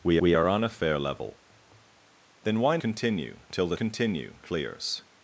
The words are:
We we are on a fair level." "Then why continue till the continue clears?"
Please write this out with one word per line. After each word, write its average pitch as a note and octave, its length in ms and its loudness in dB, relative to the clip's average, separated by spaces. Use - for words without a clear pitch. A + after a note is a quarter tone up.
We E2+ 160 6
we E2+ 160 6
are E2 140 4
on G#2 160 2
a A2+ 60 -2
fair D#2 280 -2
level." C#2 400 -6
"Then A2 160 0
why D3 180 2
continue A2 640 -4
till F#2 160 0
the E2+ 120 -2
continue G#2 680 -4
clears?" C2 640 -6